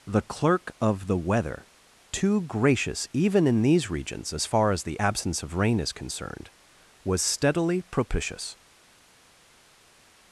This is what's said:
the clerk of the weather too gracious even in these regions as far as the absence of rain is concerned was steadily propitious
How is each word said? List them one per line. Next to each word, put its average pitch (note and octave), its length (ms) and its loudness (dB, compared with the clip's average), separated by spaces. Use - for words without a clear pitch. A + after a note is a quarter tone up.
the G2+ 140 2
clerk - 600 0
of G2+ 240 0
the F#2+ 120 2
weather F2 500 -2
too G3+ 300 0
gracious B2 720 0
even F#3 320 4
in A#2+ 160 4
these C3 300 4
regions C2+ 420 -6
as D#2 140 -4
far G#2+ 240 4
as F2+ 100 0
the D#2 180 -6
absence G2+ 460 -2
of D#2 120 -8
rain G#2 240 2
is D2+ 120 -4
concerned - 580 -12
was F#2 180 0
steadily E3+ 600 0
propitious - 760 -4